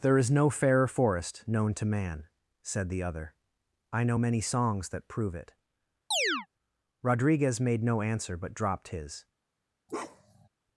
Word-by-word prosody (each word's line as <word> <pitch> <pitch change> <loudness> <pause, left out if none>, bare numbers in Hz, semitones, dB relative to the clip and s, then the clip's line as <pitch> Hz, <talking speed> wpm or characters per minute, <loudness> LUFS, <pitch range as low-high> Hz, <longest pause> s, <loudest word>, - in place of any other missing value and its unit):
"There 135 -1 +6
is 135 -1 +4
no 145 +1 +6
fairer 130 -1 +4
forest 105 -9 0
known 110 -1 +1
to 95 - -5
man," 95 -7 -3 0.4
said 95 - -3
the 90 0 -4
other. 80 -3 -7 0.6
"I 110 - 0
know 120 -1 +2
many 115 -1 +2
songs 110 -4 0
that - - -9
prove 105 -6 -4
it." 85 - -13 1.5
Rodriguez 130 +1 +3
made 120 -3 +1
no 115 -2 +2
answer 110 -4 -3
but 90 +2 -10
dropped 100 -4 -2
his 75 -5 -10
110 Hz, 140 wpm, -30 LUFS, 95-125 Hz, 1.5 s, There